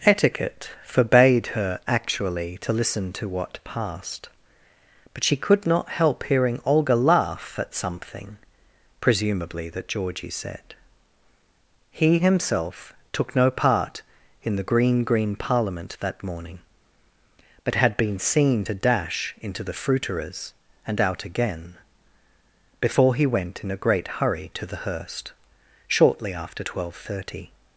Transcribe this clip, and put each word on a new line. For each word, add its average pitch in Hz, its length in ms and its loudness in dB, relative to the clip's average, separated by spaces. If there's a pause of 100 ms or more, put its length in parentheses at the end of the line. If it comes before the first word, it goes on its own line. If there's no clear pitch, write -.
Etiquette - 680 2 (120)
forbade 123 640 6
her 95 400 -2
actually 90 680 -2
to - 160 -2
listen 107 400 -2
to 107 160 -6
what 90 340 -6
passed, - 680 -8 (840)
but - 100 -6
she - 120 2
could 202 320 2
not 165 240 0
help 160 320 2
hearing 127 420 0
Olga 143 300 4
laugh 117 640 2
at - 160 -6
something 101 600 -8 (640)
(presumably) 95 680 0
that 92 180 -8
Georgie 90 440 -6
said. - 420 -12 (1160)
He 160 260 4
himself 160 760 0 (180)
took - 220 -4
no 127 160 6
part 120 500 0 (400)
in 107 140 -2
the 98 80 -2
green 120 400 2
green 110 320 0
parliament 98 640 -2
that - 240 -6
morning, 85 380 -8 (1000)
but - 120 -2
had 117 200 2
been 104 220 0
seen 131 480 2
to 107 100 -4
dash 98 680 -2
into 98 220 -8
the 92 100 -6
fruiterer's 92 800 -4 (340)
and 107 140 0
out 95 240 -2
again, 90 520 -4 (1000)
before 127 360 4
he 143 100 2
went 101 400 -4
in 95 60 -4
a 95 40 -4
great 98 320 0
hurry 87 460 -4
to - 120 -8
The 98 120 -12
Hurst, - 560 -8 (560)
shortly 117 420 4
after 85 320 -8
twelve 87 340 -6
thirty. 92 580 -10 (220)